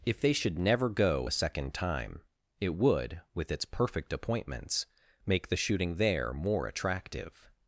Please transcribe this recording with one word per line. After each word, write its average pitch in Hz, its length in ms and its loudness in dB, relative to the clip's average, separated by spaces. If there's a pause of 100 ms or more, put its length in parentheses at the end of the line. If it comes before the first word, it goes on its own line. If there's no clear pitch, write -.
If 113 160 0
they 143 140 4
should 95 240 0
never 117 320 4
go 85 400 2
a - 40 -2
second 69 440 -2
time, 64 460 -4 (400)
it 90 140 0
would, 87 460 2 (140)
with 82 160 -4
its 76 140 -2
perfect - 480 -2
appointments, - 760 -4 (400)
make 92 220 2
the 90 80 2
shooting 87 400 0
there 82 360 2
more 78 360 0
attractive! - 840 -6 (160)